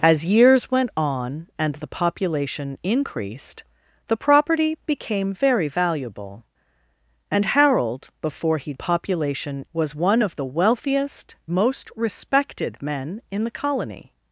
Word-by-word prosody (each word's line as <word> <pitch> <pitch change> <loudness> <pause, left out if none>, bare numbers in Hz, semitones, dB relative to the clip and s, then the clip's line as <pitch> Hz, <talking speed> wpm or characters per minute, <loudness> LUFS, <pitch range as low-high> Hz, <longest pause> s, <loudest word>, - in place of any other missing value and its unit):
As 160 -1 +5
years 245 +7 +6
went 255 -1 +2
on 145 +1 -2
and 155 -2 0
the 150 - -9
population 150 -6 -2
increased 140 - -3 0.4
the 225 - +1
property 315 +4 +4
became 205 -10 -2
very 230 - +2
valuable, 125 - -3 0.9
and 205 - +2
Harold, 250 - +3
before 160 +1 -1
he 145 0 -7
population, 145 -4 -2
was 160 -3 -2
one 190 +9 +3
of 210 -7 +1
the 140 - -4
wealthiest 245 - 0
most 210 +10 0
respected 230 - -1
men 150 - -5
in 205 +3 -2
the 230 - -3
colony. 285 0 -4
175 Hz, 120 wpm, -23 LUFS, 145-245 Hz, 0.9 s, years